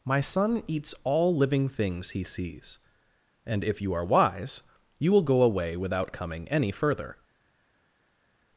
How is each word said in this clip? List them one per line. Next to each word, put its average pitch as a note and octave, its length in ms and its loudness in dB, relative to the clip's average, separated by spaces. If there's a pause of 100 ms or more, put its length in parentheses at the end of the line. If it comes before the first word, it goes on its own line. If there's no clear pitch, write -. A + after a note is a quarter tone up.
My C3+ 180 2
son G#3+ 440 0
eats D3+ 280 -4 (100)
all E3 320 4
living C3+ 320 2
things F#2 420 -4
he F#2 140 -4
sees, - 540 -8 (680)
and G2+ 180 -4
if G2+ 200 -2
you F#2+ 100 -2
are E2+ 120 -2
wise, G#2 580 0 (360)
you E3 140 2
will G3+ 120 6
go C3 200 4
away F2+ 320 2
without F#2 380 -2
coming E2 360 -8
any C#3 220 0
further. C3+ 480 -4 (1400)